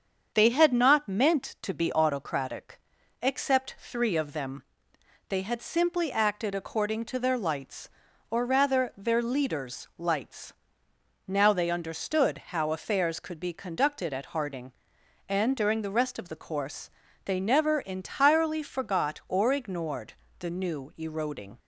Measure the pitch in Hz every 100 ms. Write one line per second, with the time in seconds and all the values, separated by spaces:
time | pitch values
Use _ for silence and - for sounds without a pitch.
0 | _ _ _ - 226 254 311 240 254 285
1 | 240 190 285 320 - - - 156 170 156
2 | 156 139 - 151 131 113 - - _ _
3 | _ _ 262 269 - 262 262 - - 247
4 | 233 160 147 147 135 135 _ _ _ _
5 | _ _ _ 190 190 233 - 330 349 349
6 | 330 220 214 202 214 190 - 226 208 220
7 | 226 254 254 254 185 143 139 - - _
8 | _ _ _ 226 240 262 277 262 247 -
9 | 202 233 233 269 269 151 127 - - -
10 | 170 151 - - - _ _ _ _ _
11 | _ _ - 190 208 185 175 175 160 160
12 | - 311 220 143 - 175 156 160 - 202
13 | 170 160 - 160 180 165 185 165 285 -
14 | 160 131 - 165 147 131 123 _ _ _
15 | _ _ - 196 226 262 208 220 208 202
16 | 254 - 175 160 - 151 135 - - _
17 | _ _ - 185 190 277 302 302 - 185
18 | - - 285 311 320 311 294 - 220 185
19 | 151 - - 185 233 277 226 180 160 135
20 | 110 - _ _ 180 175 185 151 135 -
21 | 160 156 156 131 98 113